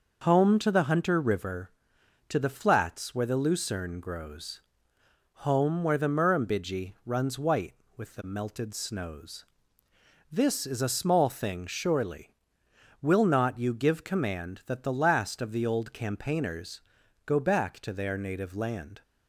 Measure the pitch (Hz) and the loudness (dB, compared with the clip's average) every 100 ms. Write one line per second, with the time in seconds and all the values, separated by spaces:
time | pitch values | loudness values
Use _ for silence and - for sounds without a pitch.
0 | _ _ 170 175 196 214 214 190 139 165 | _ _ 4 6 8 6 4 2 4 2
1 | 180 170 127 98 95 90 92 _ _ _ | 2 2 2 0 -2 -8 -10 _ _ _
2 | _ _ _ 147 135 - 208 139 85 - | _ _ _ -2 -2 0 4 4 4 -6
3 | - 123 120 131 147 175 - 98 90 87 | -8 -2 0 2 2 0 -2 -4 -4 -8
4 | 90 87 78 76 - - _ _ _ _ | -8 -8 -10 -12 -14 -14 _ _ _ _
5 | _ _ _ _ 147 139 147 170 165 147 | _ _ _ _ 0 2 2 0 0 2
6 | 147 147 175 180 110 104 87 95 92 - | 2 2 2 2 2 -2 -2 -6 -6 -12
7 | 117 123 135 127 151 143 85 _ _ - | -4 -2 -2 -2 0 0 -2 _ _ -14
8 | 110 - 95 101 104 - 110 - - 101 | -12 -12 -8 -6 -6 -8 -8 -8 -8 -6
9 | 87 73 - - _ _ _ _ _ _ | -8 -10 -16 -18 _ _ _ _ _ _
10 | _ _ _ 156 277 - 135 123 127 - | _ _ _ 0 2 0 -6 -2 -2 0
11 | 180 180 135 - 107 90 90 - 180 151 | 4 4 4 0 -4 -4 -8 -4 0 2
12 | 101 76 - _ _ _ _ _ _ _ | 0 -8 -18 _ _ _ _ _ _ _
13 | 139 196 208 139 127 120 123 113 143 160 | 2 4 6 4 2 0 -2 2 0 0
14 | - 190 117 92 87 95 - 127 139 131 | -2 -2 0 -2 -6 -12 -8 -6 -4 2
15 | 165 147 98 - 113 117 117 117 113 - | 2 2 0 -6 -6 -2 0 -2 -4 -8
16 | 110 104 135 160 117 82 - - _ _ | -6 -6 -4 -4 -4 -8 -12 -16 _ _
17 | _ _ - 147 139 196 92 - - 95 | _ _ -2 0 2 0 -2 -8 -10 -4
18 | 98 98 98 92 92 98 113 113 76 98 | -4 -2 -4 -6 -6 -6 -6 -6 -10 -18
19 | _ _ | _ _